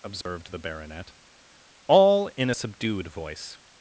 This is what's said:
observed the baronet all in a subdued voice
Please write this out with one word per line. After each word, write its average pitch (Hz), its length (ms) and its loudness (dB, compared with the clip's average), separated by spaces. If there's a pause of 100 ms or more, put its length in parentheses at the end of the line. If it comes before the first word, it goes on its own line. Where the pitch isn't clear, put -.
observed 90 500 -10
the 85 80 -10
baronet 80 540 -12 (720)
all 196 500 6
in 127 140 0
a 123 40 0
subdued 104 560 -4
voice 78 500 -12 (220)